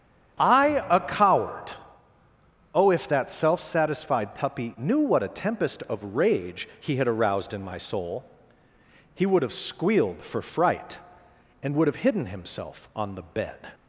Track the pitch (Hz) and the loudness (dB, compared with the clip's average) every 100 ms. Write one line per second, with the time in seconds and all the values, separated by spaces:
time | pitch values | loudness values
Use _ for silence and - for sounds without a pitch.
0 | _ _ _ - 165 254 294 285 - 180 | _ _ _ 0 4 6 4 0 2 2
1 | - - 202 151 90 - - - - - | 2 4 6 6 2 -8 -14 -16 -20 -20
2 | _ _ _ _ _ _ _ 160 196 170 | _ _ _ _ _ _ _ 4 4 4
3 | - 143 120 - 156 170 - 165 156 147 | 2 0 0 0 0 0 0 0 0 -2
4 | - 127 104 - 139 - 117 - 139 294 | -2 -2 -2 -4 -4 -4 -8 -6 -2 0
5 | 294 151 98 - 196 233 156 - - 110 | 4 2 2 -4 -6 -2 -4 -4 -8 -6
6 | 101 110 202 156 90 87 - - - 135 | -4 0 2 2 -2 -10 -14 -10 -4 0
7 | 120 113 110 98 92 104 95 90 - 104 | 0 2 2 0 -4 -8 -8 -10 -6 -6
8 | 87 107 - - _ _ _ _ _ _ | -4 -8 -10 -20 _ _ _ _ _ _
9 | _ - 190 185 120 - - - 165 214 | _ -2 2 4 2 -4 -10 -2 2 2
10 | 104 85 - 117 - - 170 110 - - | 2 -2 -6 -6 -4 0 2 0 -8 -16
11 | - - - _ _ _ 139 147 156 131 | -18 -20 -20 _ _ _ -2 2 2 2
12 | 254 214 104 95 87 - 85 - - 110 | 0 0 -6 -8 -10 -10 -10 -14 -12 -6
13 | 101 95 87 110 85 - - - | -6 -8 -8 -6 -6 -10 -20 -20